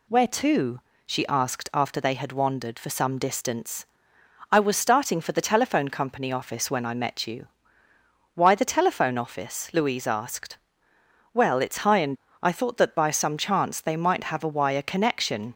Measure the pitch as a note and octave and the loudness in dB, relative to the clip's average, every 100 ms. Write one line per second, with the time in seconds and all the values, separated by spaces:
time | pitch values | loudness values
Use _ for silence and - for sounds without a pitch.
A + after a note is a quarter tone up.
0 | _ A#3+ A#3+ - D4 C#4+ B2+ B2 _ _ | _ 2 2 2 2 2 0 -4 _ _
1 | - - - C#3+ B2+ - - D3+ C#3 - | -6 -4 2 2 2 -2 -4 0 0 0
2 | C3+ C3 B2+ C3+ C3+ C3+ A#2+ A2+ C#3 - | -2 -2 -6 0 0 0 -6 -8 -8 -2
3 | C3 C3 C3+ - C3 A#2 A2 - - _ | -2 0 -4 -4 -4 -6 -6 -12 -14 _
4 | _ _ _ _ - G#3 G#3 - - B3+ | _ _ _ _ 4 4 6 0 4 4
5 | C4+ E3+ - F3 - A3 B3 F3 C#3 - | 4 -2 -2 -4 2 2 4 0 -2 -4
6 | C#3 - C3 B2+ - A#2 - C3 A#2+ A#2+ | -6 -4 -4 -4 -6 -6 -4 -2 -4 -4
7 | A#2 - - A#2 - _ _ _ _ _ | -6 -6 -8 -8 -14 _ _ _ _ _
8 | _ _ _ - F3 G3+ C4 - - - | _ _ _ 4 6 6 2 2 2 2
9 | C3 B2 A#2+ - - - - E3 C#3+ B2+ | 0 0 -6 -10 -10 -10 -2 0 0 -2
10 | C3 A2 A#2+ - - - _ _ _ _ | -2 -2 -4 -10 -12 -18 _ _ _ _
11 | _ _ _ A#3 G#3 C3 C3 - G#3 G#3+ | _ _ _ 2 4 4 0 0 4 4
12 | C#3+ C3+ _ _ F3 E3+ B3 - F3 - | 2 -4 _ _ -2 0 -4 2 0 2
13 | D#3 - D#3+ D3+ - F#3+ C3+ - - D#3+ | 0 0 -2 -2 0 0 0 -4 -4 0
14 | F3 F3 - D#3 D#3+ D3 C#3 C#3 - F#3+ | 0 0 -2 -4 -4 0 0 0 -2 0
15 | A3+ - - A2+ A2 | 0 0 -4 -4 -6